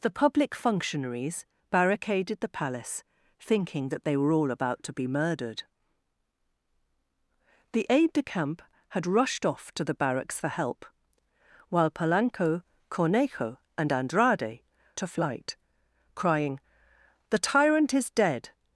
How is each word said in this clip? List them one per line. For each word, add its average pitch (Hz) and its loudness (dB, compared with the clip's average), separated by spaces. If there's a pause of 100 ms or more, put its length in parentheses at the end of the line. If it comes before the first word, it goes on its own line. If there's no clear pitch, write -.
The 226 0
public 285 2
functionaries 147 -4 (240)
barricaded 190 0
the - -4
Palace, 127 -6 (360)
thinking 165 0
that - -6
they 147 0
were 143 2
all 156 2
about 123 -2
to - -12
be 127 -4
murdered. 135 -4 (2000)
The 226 0
aide 320 4
de 285 2
camp 160 -4 (260)
had 165 -2
rushed 214 0
off - -2
to 160 -2
the 143 -2
barracks 131 -2
for - -4
help, - -4 (840)
while 165 2
Polanco, 175 0 (260)
Cornejo, 170 0 (200)
and 147 0
Andrade 131 0 (320)
to 190 -6
flight, - -4 (580)
crying:" 151 0 (680)
The 220 2
tyrant 302 4
is 269 0
dead 156 0 (240)